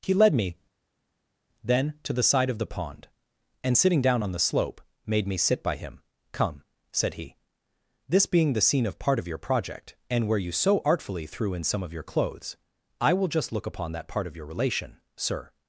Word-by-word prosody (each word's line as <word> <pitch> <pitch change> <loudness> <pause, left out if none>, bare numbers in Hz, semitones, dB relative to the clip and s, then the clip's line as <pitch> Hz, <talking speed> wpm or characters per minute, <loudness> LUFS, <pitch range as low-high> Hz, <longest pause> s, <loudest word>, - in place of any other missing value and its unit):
He 190 - +1
led 215 0 +7
me, 95 -9 -1 1.1
then, 130 +6 +1
to - - -3
the 125 0 +1
side 130 -2 +5
of 120 - -4
the 115 - -2
pond; 75 -5 -9 0.6
and 125 -1 +4
sitting 180 -6 +6
down 125 -3 +3
on 100 - -3
the 85 - -6
slope, - - +1 0.2
made 105 -2 0
me 95 -1 -2
sit - - +2
by - - -1
him. - - -12 0.3
Come, 70 -2 -2 0.3
said - - 0
he, - - -11 0.7
this 190 +2 +6
being 160 -6 +3
the 110 - +1
scene 130 -5 +5
of 100 - -6
part 135 -3 +1
of 90 - -5
your 80 -1 -6
project, - - -4
and 120 -3 +1
where 110 -1 +2
you 90 -2 -5
so 195 - +3
artfully 95 - 0
threw 100 +2 -4
in 85 -2 -5
some 95 +3 0
of 85 -1 -9
your 80 -3 -8
clothes, - - -3 0.5
I 170 - +5
will 190 0 +1
just 160 -5 -1
look 110 -3 -4
upon 85 -3 -6
that 80 - -8
part - - -3
of - - -10
your 75 - -10
relation. 80 - -3 0.2
Sir - - -3
110 Hz, 210 wpm, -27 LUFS, 90-140 Hz, 1.1 s, led